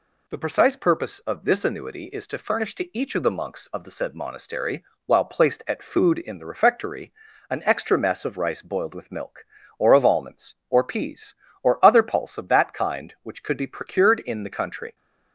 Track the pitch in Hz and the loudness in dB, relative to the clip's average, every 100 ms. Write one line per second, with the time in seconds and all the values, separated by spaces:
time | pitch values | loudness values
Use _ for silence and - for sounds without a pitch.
0 | _ _ _ 143 156 - 262 - 175 160 | _ _ _ -8 -2 4 2 4 0 2
1 | 127 - - 92 101 202 180 90 65 71 | -2 -6 -6 -2 0 0 0 -4 -8 -10
2 | 110 131 - 131 - 220 214 - 180 220 | -10 -10 -8 -10 -4 -4 -4 -6 -6 -4
3 | 269 185 123 90 69 - - 98 90 - | -4 0 0 0 -6 -8 -8 -8 -10 -6
4 | 87 78 69 64 - 62 73 151 _ _ | -6 -6 -10 -8 -8 -6 -4 -6 _ _
5 | - 107 - - 156 - - 104 - 113 | 2 2 2 2 2 2 -6 -8 -2 2
6 | 175 165 - 92 80 82 240 - 87 67 | 2 2 -4 -10 -12 2 2 2 -10 -10
7 | 80 _ - - _ 139 202 226 - 160 | -14 _ -20 -20 _ -4 -2 -2 0 0
8 | 98 90 131 98 85 80 87 98 80 87 | 2 0 -4 -2 -4 -4 -6 -4 -4 -8
9 | - 85 - - - - - _ 113 139 | -10 -10 -10 -14 -20 -20 -20 _ 6 6
10 | 120 82 67 - - _ _ 123 127 113 | 6 2 -2 -14 -18 _ _ 0 0 -6
11 | 120 - - _ _ _ 123 - 196 226 | -6 -8 -14 _ _ _ 0 6 8 8
12 | 220 - - - 92 131 165 - 87 69 | 2 -2 -2 -10 2 2 2 -2 -4 -4
13 | 76 - 113 - - 131 139 - - - | -8 -14 -14 -12 -6 -4 -6 -8 -4 2
14 | 196 220 - 110 101 - 90 - - _ | 4 2 -2 -6 -6 -4 -6 -6 -12 _
15 | _ _ _ | _ _ _